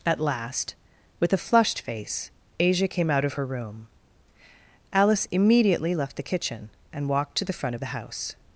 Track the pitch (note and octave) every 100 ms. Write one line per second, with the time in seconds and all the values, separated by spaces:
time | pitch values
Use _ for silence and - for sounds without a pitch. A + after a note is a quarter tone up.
0 | E3+ D#3+ D3+ B2 A#2 - - - _ _
1 | _ _ F3 F#3 - A#3 A3 - - A2+
2 | G2+ - - _ _ - F3 F3+ F#3+ -
3 | E3 C#3+ C#3+ - C3 C3 A2 A2 A2 _
4 | _ _ _ _ - - _ _ _ F#3+
5 | G3+ G#3 - F#3 G#3 A#3+ G#3+ F3 E3 F3
6 | C#3 - - F#3 - A2 G#2 _ _ C#3+
7 | C#3+ C#3 C#3+ - F3+ - C3 A#2+ B2 B2+
8 | A#2 - - - -